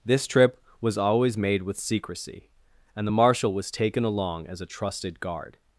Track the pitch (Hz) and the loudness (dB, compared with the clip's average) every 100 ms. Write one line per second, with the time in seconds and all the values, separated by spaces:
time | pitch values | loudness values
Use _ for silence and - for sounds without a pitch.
0 | 104 135 - 131 127 - _ _ 113 101 | 2 0 2 6 6 4 _ _ -2 0
1 | 101 113 127 110 98 101 92 98 - 107 | 2 4 2 0 0 0 -2 -8 -4 -4
2 | - 87 - - _ _ _ _ _ - | -4 -12 -12 -16 _ _ _ _ _ -6
3 | 104 107 120 120 113 98 - - 110 123 | 0 6 6 6 0 -2 -6 -2 0 0
4 | 117 101 92 82 80 90 90 - 101 - | 0 0 -2 -6 -10 -12 -12 -6 -6 -6
5 | 95 82 92 82 - _ _ | -10 -8 -8 -8 -10 _ _